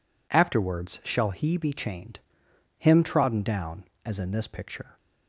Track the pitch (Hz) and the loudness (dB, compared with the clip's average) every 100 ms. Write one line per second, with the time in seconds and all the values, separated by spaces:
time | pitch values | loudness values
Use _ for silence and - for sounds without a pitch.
0 | _ _ _ 151 180 113 92 87 87 - | _ _ _ 2 4 0 0 -4 -6 -10
1 | - - 107 92 151 175 156 139 - 90 | -4 -2 0 0 -2 -2 -4 -4 -6 -8
2 | 87 - _ _ _ _ _ _ 156 165 | -12 -18 _ _ _ _ _ _ 6 6
3 | 160 156 135 110 98 104 82 85 - _ | 6 2 2 0 -2 -2 -4 -10 -16 _
4 | 110 98 92 110 - - - - - _ | -8 -4 -2 -4 -4 -10 -12 -12 -14 _
5 | _ _ | _ _